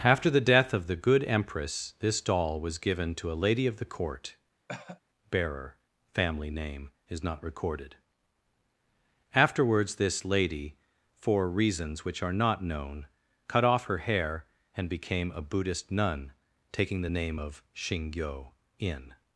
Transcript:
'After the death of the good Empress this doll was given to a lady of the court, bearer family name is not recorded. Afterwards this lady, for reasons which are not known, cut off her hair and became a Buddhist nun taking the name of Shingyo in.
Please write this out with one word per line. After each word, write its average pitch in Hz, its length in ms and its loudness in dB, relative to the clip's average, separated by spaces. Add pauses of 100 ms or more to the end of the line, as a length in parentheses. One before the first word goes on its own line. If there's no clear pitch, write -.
'After 131 280 6
the 139 100 6
death 123 320 6
of 90 140 -2
the 90 80 0
good 127 300 4
Empress - 720 -2
this 107 220 0
doll 82 380 2
was 82 200 -4
given 87 360 0
to 85 160 -4
a 80 60 -4
lady 113 300 2
of 110 100 -2
the 117 80 -6
court, - 500 -6 (960)
bearer 71 480 -2 (360)
family 76 360 0
name 73 400 -8 (180)
is 85 160 -8
not 82 180 -4
recorded. 78 540 -6 (1400)
Afterwards 117 600 4
this 95 300 0
lady, 80 500 0 (400)
for 98 340 2
reasons 87 540 -2
which - 180 -6
are 90 120 -2
not 104 280 0
known, 73 440 -6 (420)
cut 120 160 4
off 123 220 4
her 95 120 -2
hair 82 480 -2 (300)
and 90 140 -4
became 87 420 -4
a 82 100 -8
Buddhist 92 480 -4
nun 85 440 -2 (400)
taking 98 260 -2
the 87 100 -2
name 82 300 -2
of 76 260 -8 (120)
Shingyo 78 760 -6 (260)
in. 69 340 -6 (240)